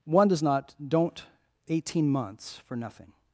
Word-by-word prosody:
One 190 +7 +7
does 180 -5 +2
not 140 -2 +1
don't 165 +4 +1 0.4
eighteen 160 -1 0
months 120 -7 -4
for 130 - -12
nothing. 115 -2 -10
150 Hz, 145 wpm, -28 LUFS, 135-165 Hz, 0.4 s, One